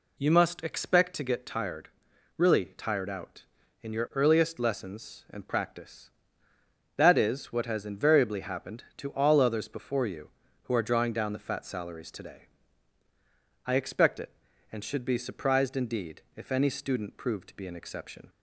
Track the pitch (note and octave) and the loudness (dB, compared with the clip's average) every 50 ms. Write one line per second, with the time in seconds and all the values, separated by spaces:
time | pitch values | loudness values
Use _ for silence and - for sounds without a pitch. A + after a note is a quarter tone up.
0 | _ _ _ _ C#3 D3 E3 F3 F3 E3 - - - D#3 - - - - - F3+ | _ _ _ _ 2 6 6 6 6 4 0 -8 -8 -8 -8 -8 -2 4 4 4
1 | F3+ - - - C#3 A#2+ B2 - - - - A2+ A2 F#2 D#2+ D#2 - - _ _ | 4 2 -4 -6 -2 -2 -2 -2 -4 -6 -4 -4 -4 -4 -6 -8 -12 -16 _ _
2 | _ _ _ _ _ _ _ - E3+ F#3 D#3+ A2 F#2 - - - - A2+ G#2+ G2 | _ _ _ _ _ _ _ 2 4 6 6 4 2 -2 -10 -8 -4 -2 -2 -2
3 | F#2+ F#2+ G2 F#2 - - _ - - _ _ _ _ _ _ _ - A2 A2 A2 | -2 -4 -6 -8 -10 -12 _ -20 -20 _ _ _ _ _ _ _ -10 -6 -4 -4
4 | A#2 - - C3+ C#3 D3+ D#3+ D#3+ D#3+ D#3 - - A#2+ A#2 G#2 - - F#2 G2 A2 | -4 -2 0 2 4 6 6 6 4 2 0 0 0 0 0 -2 -8 -10 -10 -12
5 | - - - - _ - - G#2 G2 - - A2 F#2+ - _ F2 E2 - - - | -12 -16 -18 -20 _ -14 -12 -12 -8 -2 -2 -2 -2 -4 _ -18 -18 -16 -20 -20
6 | - _ _ _ _ _ _ _ _ _ _ _ _ _ _ _ _ _ _ - | -20 _ _ _ _ _ _ _ _ _ _ _ _ _ _ _ _ _ _ 6
7 | C#3+ E3+ F3 C3+ A2 G#2+ B2+ C#3+ - - - A#2+ A2+ A#2 A2 G#2+ G2 G#2 G2+ G2+ | 6 6 6 6 4 2 0 -4 -8 -6 -6 -4 -4 -2 -6 -6 -6 -8 -6 0
8 | C3 D3+ D#3+ D3 B2 G#2 G#2 G2 F2 - F#2+ F2 - G2+ F#2+ - - - _ - | 4 6 6 6 4 4 -2 -6 -6 -6 -8 -8 -8 -10 -12 -12 -14 -18 _ -10
9 | - C#3 - C3 C#3 D3+ D#3 D3 C3 A#2+ A2 A2 G#2 - - G#2+ - - C#3 C#3 | -10 -6 -2 0 4 4 6 6 4 4 2 -2 -6 -6 -12 -14 -8 -4 -2 -2
10 | B2+ G#2+ F2 D2+ D2+ - _ _ _ _ _ _ _ - B2 A#2+ G#2+ A2 A#2+ A#2 | -2 -2 -4 -8 -12 -16 _ _ _ _ _ _ _ 0 0 0 2 2 2 2
11 | A#2+ A#2+ G#2+ A2 G#2+ G#2 G#2 G#2 - - G#2+ - - - - F#2 F2 F2 E2+ E2 | 2 0 0 -2 -2 -2 -4 -6 -6 -6 -6 -6 -6 -8 -8 -8 -8 -8 -10 -12
12 | E2 - - - F#2 E2 C#2+ - - _ _ _ _ _ _ _ _ _ _ _ | -12 -14 -14 -12 -12 -14 -14 -16 -20 _ _ _ _ _ _ _ _ _ _ _
13 | _ _ _ _ _ _ _ _ _ _ _ _ _ - B2+ C3+ C3 - - - | _ _ _ _ _ _ _ _ _ _ _ _ _ 0 0 0 0 -2 2 4
14 | E3+ D3 - - - - _ _ _ _ _ _ _ _ - G#2+ G#2 - - C3+ | 4 4 4 -4 -10 -10 _ _ _ _ _ _ _ _ -10 -10 -8 -6 -6 -4
15 | B2 C3 B2 A#2+ - - A2+ - - C#3 C3 C3 C3+ B2+ C3+ C3+ B2+ A2 A#2+ G#2+ | -2 -2 -2 -2 -4 -8 -12 -4 0 2 2 2 2 0 0 -4 -2 -2 -2 -4
16 | F2+ D#2+ D2+ - _ _ _ - G2 - C3 C3 C#3 C#3+ - - - - C3 A2+ | -4 -6 -12 -16 _ _ _ -16 -8 -4 0 0 2 0 0 -2 -2 -2 -2 -2
17 | G#2+ G2+ _ - - B2+ A2+ F#2+ - - - - G2 F2+ F2 E2+ - - - F2 | -2 -6 _ -6 -4 -4 -4 -4 -8 -14 -12 -10 -10 -8 -8 -10 -12 -10 -10 -10
18 | - - - - - G2 _ _ | -10 -10 -16 -16 -18 -20 _ _